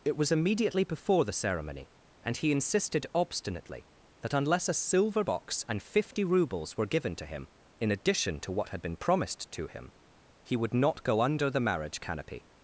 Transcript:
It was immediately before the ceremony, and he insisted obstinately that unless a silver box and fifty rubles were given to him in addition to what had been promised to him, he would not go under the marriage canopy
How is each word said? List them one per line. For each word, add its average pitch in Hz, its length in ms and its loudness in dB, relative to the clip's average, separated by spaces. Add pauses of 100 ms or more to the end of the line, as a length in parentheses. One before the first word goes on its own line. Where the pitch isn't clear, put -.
It 151 140 0
was 147 140 2
immediately 185 520 2
before 170 420 2
the 101 80 -4
ceremony, 76 580 -4 (320)
and - 140 -2
he 156 140 0
insisted 147 640 0
obstinately 92 720 -4 (360)
that 120 120 -2
unless 147 360 2
a 175 40 0
silver 208 500 2
box - 480 -2
and 107 140 -2
fifty - 420 0
rubles 160 520 2
were 107 100 2
given 101 300 -2
to - 100 -10
him 71 220 -8 (320)
in 107 120 2
addition 98 480 0
to - 120 -6
what 95 180 -2
had 87 120 -6
been 85 160 -4
promised - 540 0
to 78 160 -6
him, - 260 -14 (500)
he 123 140 0
would 113 180 0
not 135 280 2
go 110 180 2
under 143 300 2
the 131 100 0
marriage 85 400 -2
canopy - 440 -8 (180)